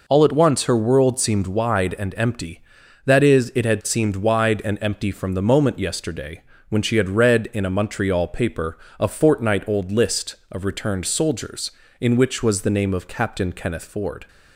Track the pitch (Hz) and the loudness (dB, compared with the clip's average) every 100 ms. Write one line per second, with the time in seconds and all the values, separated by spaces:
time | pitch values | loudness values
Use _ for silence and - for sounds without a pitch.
0 | _ 143 151 135 165 120 - 120 110 135 | _ 4 6 6 4 2 0 0 4 4
1 | 131 120 - 104 92 101 117 104 92 - | 4 2 0 0 0 -2 0 0 0 -2
2 | 95 90 117 117 82 85 _ - - _ | -8 -2 -4 -4 -12 -14 _ -20 -20 _
3 | - 135 143 135 123 123 113 107 - 117 | 2 6 6 6 4 -2 0 -2 -2 -2
4 | 107 98 107 113 113 107 107 101 107 101 | 0 0 0 2 2 0 -2 -4 -4 -4
5 | 101 - 95 92 101 139 139 - 90 - | -6 -4 -4 -2 2 4 2 0 -6 -6
6 | - 78 73 85 _ - _ 107 104 110 | -10 -10 -12 -16 _ -20 _ -4 0 0
7 | 95 101 123 117 107 107 95 95 104 - | 0 2 4 4 0 -4 -2 -2 -4 -2
8 | 98 90 85 - 117 - 82 - - - | -2 0 -2 -2 -4 -4 -8 -10 -20 -4
9 | 107 - 156 - 113 98 - 104 92 107 | -4 2 4 4 0 -2 -2 -4 -2 0
10 | 104 - - - _ 95 98 - 110 95 | 0 -2 -8 -16 _ -8 -6 -6 -4 -4
11 | 90 - 160 117 - - - _ _ _ | -4 -2 -2 -2 -8 -12 -12 _ _ _
12 | 120 120 131 - 117 98 107 101 98 92 | 0 2 2 2 -2 0 0 0 0 -4
13 | - - 113 - 92 - 95 80 - 104 | -6 -6 -6 -2 -6 -4 -8 -8 -10 -8
14 | 95 - - _ _ | -8 -8 -18 _ _